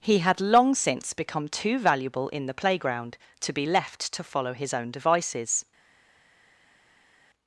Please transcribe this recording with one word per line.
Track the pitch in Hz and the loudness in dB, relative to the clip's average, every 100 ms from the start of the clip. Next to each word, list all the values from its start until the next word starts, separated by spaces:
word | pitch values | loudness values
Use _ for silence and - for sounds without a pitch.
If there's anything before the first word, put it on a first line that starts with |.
He | - 202 | 4 4
had | 175 180 | 4 2
long | 196 233 262 | 6 6 6
since | 269 - 131 - | 2 0 -2 -6
become | - 160 156 151 | -8 -4 -4 -4
too | - 208 254 | -4 -2 2
valuable | 185 139 131 127 135 | 2 2 0 -4 -4
in | 147 131 | -4 -6
the | |
playground | - 196 185 135 120 120 - _ _ | -2 0 0 -2 -4 -6 -14 _ _
to | - | -6
be | 143 143 | -2 2
left | 185 156 - - | 0 0 -10 -8
to | - | -8
follow | 170 143 127 | -6 -4 -4
his | 123 135 | -6 -4
own | 127 117 | -4 -6
devices. | 131 160 175 - 123 117 - - _ _ _ _ _ _ _ _ _ _ _ _ _ _ _ _ _ | -2 2 2 0 -8 -4 -4 -6 _ _ _ _ _ _ _ _ _ _ _ _ _ _ _ _ _